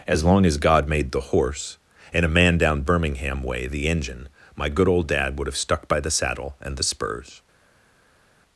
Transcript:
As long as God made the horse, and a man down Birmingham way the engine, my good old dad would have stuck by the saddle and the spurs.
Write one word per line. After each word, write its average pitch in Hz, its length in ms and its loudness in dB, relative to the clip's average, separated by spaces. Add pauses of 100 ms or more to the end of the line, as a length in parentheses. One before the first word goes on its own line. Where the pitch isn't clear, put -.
As 78 160 2
long 92 220 6
as 76 120 4
God 76 320 4
made 71 220 0
the 69 180 -4
horse, - 480 -2 (340)
and 85 140 2
a 80 40 0
man 87 280 2
down 78 240 2
Birmingham 71 640 -2
way 64 240 -6
the 71 240 -4
engine, 67 400 -4 (260)
my 76 140 -4
good 90 180 2
old 90 200 2
dad 69 300 -2
would 69 100 -4
have 69 100 -6
stuck - 320 -4
by 76 100 2
the 76 120 -4
saddle 67 500 -4
and 69 160 -8
the - 60 -4
spurs. - 580 -6 (1160)